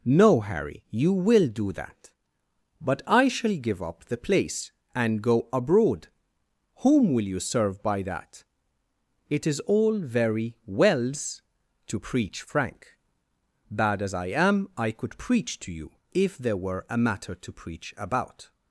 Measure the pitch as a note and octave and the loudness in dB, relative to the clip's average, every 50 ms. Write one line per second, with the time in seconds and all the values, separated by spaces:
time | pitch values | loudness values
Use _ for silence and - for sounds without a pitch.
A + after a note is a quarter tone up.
0 | _ B2 C3+ E3 G#3+ A3+ F3 A#2+ G#2 G2+ F#2 D2+ C#2+ D2 - - _ _ - A2 | _ 4 6 8 8 8 6 4 0 -4 -6 -6 -6 -8 -10 -14 _ _ -4 0
1 | C#3 F3+ G3 F#3 F3 G#3+ A#3+ G#3+ F3+ A#2+ G2+ A2+ G#2 G2 F2+ - - - - _ | 0 2 2 2 2 4 6 6 4 2 0 -4 -4 -4 -4 -8 -10 -12 -16 _
2 | - - _ _ _ _ _ _ _ _ _ _ _ _ _ _ - B2+ C3+ - | -20 -20 _ _ _ _ _ _ _ _ _ _ _ _ _ _ -2 -2 -2 -2
3 | - - G3 B3 C4+ C4 B3 - - A3 G3+ D3+ A#2 A2+ G2+ F2+ F2 E2 - _ | 0 4 4 4 4 4 0 0 -2 -2 -2 0 -2 -2 -2 -2 -4 -10 -10 _
4 | - _ A#2+ - - - G3 E3 G2 D#2+ - - - - _ _ _ _ _ B2+ | -8 _ -8 -8 -2 0 2 2 2 0 -6 -10 -10 -12 _ _ _ _ _ -2
5 | A#2 A2+ A2 G#2+ G#2 A#2+ A#2 A#2 - - - C3 B2 B2+ F3 A3 A3+ E3 G#2+ D#2+ | 0 0 0 0 2 2 2 2 2 -2 -4 -4 0 4 4 4 4 4 0 -2
6 | - _ _ _ _ _ _ _ _ _ _ _ _ _ _ _ - B3+ D4+ D4 | -8 _ _ _ _ _ _ _ _ _ _ _ _ _ _ _ 4 4 6 6
7 | B3+ F3+ C3 A#2 G#2 G2 F#2 F#2 - - - B2 G#2+ G2+ F#2+ G2+ - G#2+ G2+ G2 | 4 4 2 0 0 0 -4 -6 -6 -2 0 0 0 0 -2 -2 -2 -2 -2 -2
8 | F#2+ F#2 F2 - - _ - - _ _ _ _ _ _ _ _ _ _ _ _ | -4 -6 -8 -8 -10 _ -20 -20 _ _ _ _ _ _ _ _ _ _ _ _
9 | _ _ _ _ _ _ D3 D3 - D#3+ C#3+ - - - G3+ G#3+ A3 A3 A3 G#3 | _ _ _ _ _ _ -4 -2 -2 -2 -4 -2 -2 0 2 2 2 2 0 -2
10 | F3 B2+ A2+ A#2+ A#2 A2+ A2 A2 A2+ A#2 - _ _ G2 F#2+ A2 F3 G#3+ E3+ B2+ | -6 -2 0 0 0 2 0 -2 -4 -6 -8 _ _ -8 0 4 4 4 4 2
11 | A#2+ B2+ C#3 D3 - - - - _ _ _ _ _ _ _ _ _ - - G#2 | -2 -4 -4 -6 -10 -10 -12 -14 _ _ _ _ _ _ _ _ _ -8 -8 -8
12 | - - - B2+ G#2+ F2 - - - - - D3 C3 F#2+ - _ - - _ _ | -8 -2 -2 -2 -2 -2 -6 -14 -16 -4 -4 -4 -4 -4 -8 _ -20 -20 _ _
13 | _ _ _ _ _ _ _ _ _ _ _ _ _ _ G#2 G#2 A2 G#2+ G#2 G2 | _ _ _ _ _ _ _ _ _ _ _ _ _ _ -4 0 0 0 0 -2
14 | G2+ F#2+ F#2 F2+ F2+ F#2 G2+ C#3+ F3 G3 G3+ G3+ G3 - _ - A2+ A2 A2 - | -4 -6 -4 -6 -6 -4 -2 0 2 2 2 0 -2 -6 _ -4 -4 -4 -4 -6
15 | - A2 - - - - B3 A3+ - - - - - - E2+ D#2+ D2+ - _ _ | -10 -10 -10 -12 -4 -2 -2 -2 0 -4 -12 -12 -12 -12 -10 -10 -12 -14 _ _
16 | _ _ _ F3+ G3 F#3 - - B2 A#2+ G#2 F#2 F#2 F#2+ F#2 F2 - - A#2 A#2+ | _ _ _ -2 -2 -2 -4 -4 -2 -2 -2 -2 -4 -4 -6 -6 -8 -6 -2 0
17 | A#2 A#2 G2+ - - - F#2 _ - - - - - F2+ E2 D#2+ - - - - | 0 0 -2 -4 -8 -12 -12 _ -12 -18 -16 -14 -14 -14 -12 -12 -14 -18 -12 -12
18 | G#2 F2+ B2 B2+ - - - - - _ _ _ _ _ | -8 -4 -4 -4 -4 -6 -14 -20 -20 _ _ _ _ _